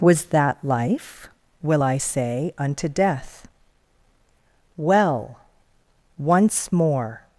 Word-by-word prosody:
'Was 170 -1 +5
THAT 155 -4 +2
life?' 135 - -3 0.3
will 155 -3 +2
I 130 0 +1
say 135 +3 -2
unto 145 +4 -3
death. 170 -3 -2 1.3
'Well! 165 - +1 0.8
Once 180 +8 +2
more! 135 -10 0
150 Hz, 90 wpm, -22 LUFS, 135-175 Hz, 1.3 s, Was